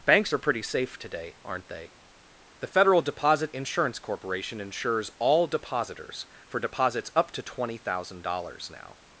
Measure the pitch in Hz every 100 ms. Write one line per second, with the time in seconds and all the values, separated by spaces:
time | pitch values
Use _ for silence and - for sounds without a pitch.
0 | - 175 214 135 - 120 104 135 127 -
1 | - 90 85 - - 92 87 85 82 -
2 | - - - - - - - 185 196 180
3 | 143 - 147 156 151 131 135 - 143 -
4 | - 98 95 92 - 110 101 - 120 113
5 | 104 - 123 160 170 156 - 123 110 90
6 | - - - - - 120 110 - 131 117
7 | - 160 170 - - - 117 113 - 92
8 | 90 90 87 90 87 - - - 50 -
9 | - -